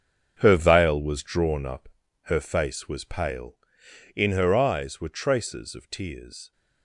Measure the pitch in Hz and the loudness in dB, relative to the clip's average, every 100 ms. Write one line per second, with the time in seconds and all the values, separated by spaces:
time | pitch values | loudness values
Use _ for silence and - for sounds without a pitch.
0 | _ _ _ _ 110 90 82 85 85 73 | _ _ _ _ 6 6 8 6 6 2
1 | 73 73 - 87 82 73 67 65 - _ | -2 -6 -4 0 0 0 -6 -10 -14 _
2 | _ _ - 80 - 87 73 - - 69 | _ _ -2 -2 0 -2 -2 -6 -10 -10
3 | - - 80 64 60 _ _ _ - - | -8 -6 -4 -6 -12 _ _ _ -20 -20
4 | - - 104 95 90 104 139 80 69 - | -16 -2 0 2 2 4 2 -2 -6 -10
5 | 80 - - 131 - 60 55 - _ - | -10 -6 -2 -2 -4 -12 -14 -16 _ -10
6 | 92 64 60 - - _ _ _ | -10 -10 -16 -18 -20 _ _ _